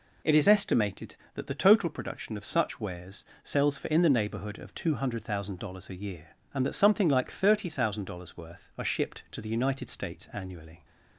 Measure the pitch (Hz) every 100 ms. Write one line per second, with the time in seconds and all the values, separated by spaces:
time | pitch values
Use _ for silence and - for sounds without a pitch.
0 | _ _ - 151 160 208 - 123 104 -
1 | 110 - _ - - 143 190 214 160 -
2 | 104 - - 107 - 170 - - 104 87
3 | 90 98 - - - 143 143 139 - 156
4 | 175 123 104 101 104 - 104 - 170 127
5 | 131 113 - 104 98 92 95 92 - 92
6 | 101 85 80 _ _ 135 127 - 208 208
7 | 180 131 - - 196 214 175 - 113 104
8 | 95 87 90 - 82 87 - - 117 -
9 | - - - - 110 113 131 135 131 -
10 | 92 82 - 104 92 87 80 78 _ _
11 | _